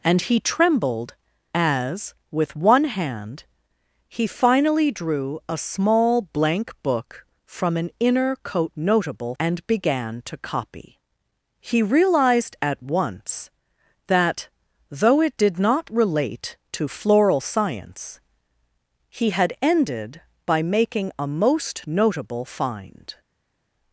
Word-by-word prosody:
And 175 +2 +3
he 235 +5 +2
trembled 180 - +1 0.4
as, 160 +2 -1 0.2
with 155 -1 -2
one 225 - +6
hand, 145 - -6 0.6
he 230 -2 -2
finally 290 +7 +3
drew 155 - -4
a 165 - -3
small 225 +7 +2
blank 160 +4 -1
book 125 -4 -4 0.2
from 170 -2 -3
an 170 +1 -3
inner 255 +2 +2
coat 165 -8 -3
notable 155 - -1
and 170 +2 -2
began 130 - -2
to - - -9
copy. - - -8 0.6
He 235 -2 +1
realized 270 - +3
at 140 -3 -2
once 130 - -4 0.6
that, 180 -3 +2 0.4
though 230 - +4
it 315 -5 +1
did 205 -4 +2
not 240 +10 +1
relate 160 - -1 0.2
to 150 - -3
floral 210 -2 +4
science, 190 - -5 0.9
he 225 -2 -1
had 180 -2 +1
ended 170 - 0 0.3
by 160 -2 +2
making 210 +2 0
a 145 - -3
most 215 - 0
notable 150 - -1
find. 115 -10 -8
180 Hz, 115 wpm, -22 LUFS, 145-230 Hz, 0.9 s, one